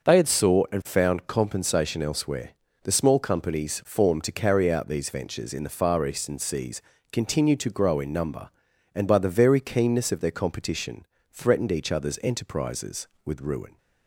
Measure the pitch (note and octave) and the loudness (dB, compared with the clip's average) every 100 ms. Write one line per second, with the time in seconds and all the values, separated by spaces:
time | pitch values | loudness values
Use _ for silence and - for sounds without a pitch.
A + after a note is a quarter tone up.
0 | - F3+ D#3 - G2+ F#2 - G2+ - F#2+ | 6 6 4 2 4 4 2 -4 0 2
1 | F2+ F2 - A2+ G#2 G2 F2 F2 D2+ E2 | 2 0 -2 -2 0 -2 0 0 0 -2
2 | D2+ D2 - C2+ A1+ _ _ _ - - | -4 -4 -6 -8 -8 _ _ _ -4 2
3 | C3+ C3+ - F2 F2 D#2 D2+ - - - | 4 4 2 -2 0 -4 -4 -8 -6 2
4 | G2 D#2+ - - G#2+ G2 F2 D#2+ - D2+ | 4 4 -4 -2 2 4 2 0 -2 -6
5 | C#2 C#2 A#1+ - A1+ C2+ D2 - F2 E2+ | -4 -8 -8 -10 -8 -8 -8 -2 0 0
6 | C#2+ C#2+ - C#2+ - C#2+ B1+ A1 _ _ | -2 -6 -8 -8 -6 -6 -8 -12 _ _
7 | _ - A2 D#3+ D3+ C#3+ A#2+ - F#2+ D2+ | _ -4 0 2 2 2 -2 0 0 0
8 | C#2 D#2+ E2 B1+ - _ _ _ _ - | -2 -4 -4 -6 -16 _ _ _ _ -6
9 | G2+ G2+ F#2+ F2+ B2 C#3 - B2 A#2+ A#2+ | 2 4 4 4 6 4 2 0 2 0
10 | - - E2 - F2+ - - E2 - A1+ | -2 -2 -2 -2 -4 -4 -6 -6 -6 -12
11 | - _ _ - A#2+ A2+ A2 E2 - D#2+ | -18 _ _ -2 4 4 2 -2 -2 -4
12 | C#2+ C#2 B2+ A#2+ - D2+ B1+ B1 G1+ - | -4 -4 -4 -4 -6 -6 -6 -8 -10 -12
13 | - _ - C#2 C#2+ C2+ - _ _ _ | -16 _ -10 -8 -6 -6 -8 _ _ _